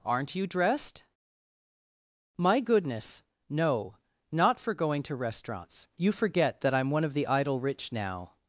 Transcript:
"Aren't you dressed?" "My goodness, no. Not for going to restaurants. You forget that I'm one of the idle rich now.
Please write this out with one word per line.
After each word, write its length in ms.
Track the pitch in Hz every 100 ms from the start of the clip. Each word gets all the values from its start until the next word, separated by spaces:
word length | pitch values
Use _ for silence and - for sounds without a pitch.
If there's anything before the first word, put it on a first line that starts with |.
"Aren't 320 | - 123 143
you 120 | 185 190
dressed?" 560 | 180 180 285 - - _ _ _ _ _ _ _ _ _ _ _ _ _ -
"My 220 | 175 240
goodness, 640 | 226 220 160 113 - - _ _ _
no. 480 | 147 165 120 113 - _ _ _
Not 280 | 160 196 247
for 140 | -
going 280 | 170 156 143
to 120 | 139 131
restaurants. 720 | 120 - - 98 85 - - -
You 160 | 185
forget 500 | 208 208 175 143 -
that 120 | 135
I'm 160 | 131 135
one 140 | 151
of 100 | 160
the 120 | 143 135
idle 340 | 135 143 131
rich 320 | 135 135 -
now. 420 | 117 98 90 90 _